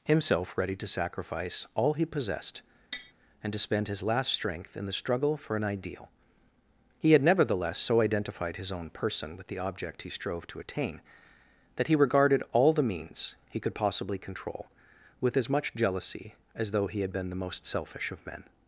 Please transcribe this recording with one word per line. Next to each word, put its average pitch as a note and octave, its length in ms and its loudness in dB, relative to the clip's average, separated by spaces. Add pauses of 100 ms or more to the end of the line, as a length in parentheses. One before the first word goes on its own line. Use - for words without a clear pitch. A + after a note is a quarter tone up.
Himself B2 540 2
ready F#2+ 200 0
to G2+ 100 -6
sacrifice F2 880 -4
all C3 180 2
he D#3 120 0
possessed, A#2+ 580 -6 (800)
and G#2+ 80 -2
to G#2 80 -4
spend G#2 280 0
his G2+ 140 -4
last A2+ 300 0
strength F2 440 -4
in G2+ 100 -6
the G2 60 -4
struggle C#3 460 0
for - 180 -4
an G#2+ 80 0
ideal, F#2+ 460 -6 (880)
he D#3 140 6
had C#3+ 100 10
nevertheless A#2 560 4
so A#2 220 4
identified G#2 560 0
his G2 160 -6
own E2+ 180 -6
person - 460 -4
with F#2 120 -16
the F#2 100 -6
object F#2 460 -6
he - 60 -10
strove - 380 -6
to - 120 -12
attain A2+ 420 -6 (760)
that B2+ 120 0
he D#3 80 6
regarded C#3 460 6 (120)
all C3+ 180 8
the D3+ 100 2
means F2 540 -4 (140)
he A#2 100 -4
could G#2+ 140 -2
possibly G2+ 440 0
control - 520 -8 (500)
with B2 160 2
as C3 140 2
much C#3+ 260 0
jealousy G2 580 -2 (220)
as G#2+ 160 -4
though G2+ 140 2
he G2+ 160 -2
had F#2 100 -2
been F#2 160 -4
the F2+ 80 -6
most F#2 300 -4
selfish - 440 -4
of F2 160 -12
men. - 180 -12 (240)